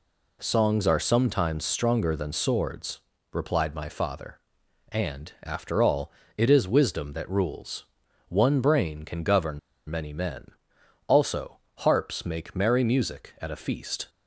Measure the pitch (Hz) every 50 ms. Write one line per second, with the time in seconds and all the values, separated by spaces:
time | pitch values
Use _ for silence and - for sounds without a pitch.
0 | _ _ _ _ _ _ _ _ - - - 113 110 107 107 107 92 92 80 73
1 | - - 117 123 131 110 - - 87 82 80 78 - - - - 120 117 120 117
2 | 90 80 78 73 73 76 78 - - 139 123 107 82 71 - - - - - -
3 | _ _ _ _ _ _ - 87 82 - 92 82 82 78 73 78 76 76 - -
4 | 90 71 69 - - - - _ _ _ _ _ _ _ _ _ _ _ - 110
5 | 104 78 69 67 76 - - _ - 78 78 - - - 85 98 117 104 76 71
6 | 71 - _ _ _ _ _ - 113 120 143 139 104 90 107 143 143 101 - 80
7 | 73 71 71 80 78 - 92 101 92 78 67 65 - - - - - _ _ _
8 | _ _ _ _ _ _ 87 95 113 135 147 135 117 143 156 143 95 80 76 76
9 | 78 - 92 85 80 98 101 95 78 78 73 73 _ _ _ _ _ 78 78 82
10 | 78 76 73 78 90 87 67 - - - - _ _ _ _ _ _ _ _ _
11 | _ - 135 147 143 - - 78 67 - - _ _ _ _ - - 156 147 92
12 | 78 - - - - 87 80 85 - - - 92 98 113 123 127 127 113 123 135
13 | 117 - - - - - - - - 80 - - - - 127 120 135 - - -
14 | - - _ _ _